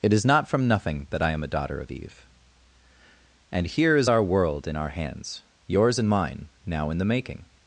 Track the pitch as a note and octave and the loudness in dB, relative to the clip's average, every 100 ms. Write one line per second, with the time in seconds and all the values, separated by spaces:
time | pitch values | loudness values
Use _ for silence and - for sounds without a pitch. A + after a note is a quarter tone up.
0 | G#2+ G#2+ B2+ D3 C#3 C3+ B2+ G#2 - D2 | 4 4 4 2 2 0 2 2 0 -6
1 | D2 E2+ D#2+ D#2 D2 D2+ C#2 C#2 C#2 C2+ | -6 -2 0 0 -4 -4 -4 -8 -8 -12
2 | - - _ _ _ _ _ _ _ _ | -14 -18 _ _ _ _ _ _ _ _
3 | - _ _ _ _ F2+ F2 - D#3+ D3+ | -20 _ _ _ _ -4 -2 0 4 4
4 | B2 A2+ F#2+ F#2+ E2+ D2 D#2+ D2+ D2+ D#2 | 4 2 4 2 2 0 -6 -4 -6 -6
5 | D2 - - - _ _ - F#2 A#2 B2 | -8 -8 -14 -16 _ _ -2 2 4 2
6 | G#2+ G2+ D#2 B1 C#2+ _ - D#2+ D2+ E2 | 2 2 0 -6 -14 _ -6 -4 -2 -2
7 | G2 B2 B2 C#2+ - _ | 0 -2 -4 -16 -18 _